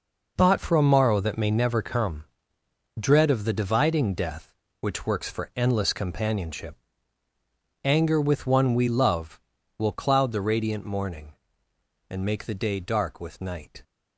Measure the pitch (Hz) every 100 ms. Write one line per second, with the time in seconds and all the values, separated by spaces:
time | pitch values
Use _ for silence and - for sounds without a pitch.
0 | _ _ _ - 185 190 - 160 143 139
1 | 127 104 101 104 107 110 123 117 - 120
2 | 104 76 - _ _ _ _ _ _ -
3 | 117 147 156 120 104 104 98 113 156 160
4 | 113 92 87 73 - _ _ _ 104 -
5 | - 101 - - 87 - 123 117 98 -
6 | 92 - 110 107 82 - 80 - _ _
7 | _ _ _ _ _ _ _ _ 139 151
8 | 160 156 147 143 127 131 131 120 123 117
9 | 123 85 80 - _ _ _ - 107 -
10 | - 135 135 110 101 110 110 107 107 98
11 | 98 80 73 _ _ _ _ _ _ _
12 | _ 95 98 104 - 98 110 98 90 110
13 | 85 - 82 - 95 87 - - - _
14 | _